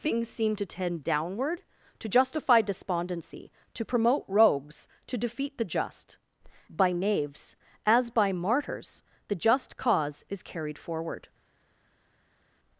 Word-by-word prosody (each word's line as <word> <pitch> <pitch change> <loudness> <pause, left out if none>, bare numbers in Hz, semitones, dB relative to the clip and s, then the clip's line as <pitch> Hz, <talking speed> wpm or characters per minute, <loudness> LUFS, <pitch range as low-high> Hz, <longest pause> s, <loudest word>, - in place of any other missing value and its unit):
Things 230 -6 0
seem 220 -1 +1
to 205 -1 -3
tend 175 -3 -4
downward, 190 - -1 0.4
to 220 - -6
justify 255 0 +5
despondency, 180 -4 -3 0.2
to 230 - -3
promote 240 +3 +2
rogues, 170 -8 +3 0.2
to 250 - -4
defeat 245 +5 -4
the 230 - +1
just; 170 - -4 0.5
by 180 +3 +3
knaves, 175 -6 -1 0.3
as 235 +2 +5
by 210 -4 +3
martyrs, 205 +11 -1 0.2
the 205 - 0
just 230 - +3
cause 150 - +1
is 200 -1 -3
carried 150 -3 -7
forward. 165 0 -6
205 Hz, 120 wpm, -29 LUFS, 170-240 Hz, 0.5 s, justify